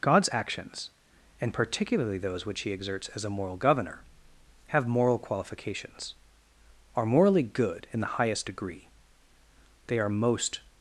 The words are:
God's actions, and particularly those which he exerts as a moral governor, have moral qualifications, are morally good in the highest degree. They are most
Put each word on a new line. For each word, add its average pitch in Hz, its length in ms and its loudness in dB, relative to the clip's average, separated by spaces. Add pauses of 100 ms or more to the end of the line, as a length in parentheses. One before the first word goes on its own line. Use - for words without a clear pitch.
God's 170 300 4
actions, - 600 -6 (500)
and 117 120 -2
particularly 117 680 0
those 92 260 -4
which 101 160 -6
he 104 100 -4
exerts 98 440 -6
as 107 100 -6
a 104 40 -4
moral 98 280 -4
governor, 127 480 0 (640)
have 139 200 0
moral 120 320 4
qualifications, - 960 -8 (800)
are 117 100 0
morally 170 380 6
good 104 500 -2
in 117 60 -2
the 101 160 -2
highest 113 320 0
degree. 95 440 -8 (1000)
They 120 120 0
are 104 100 2
most 110 520 0 (200)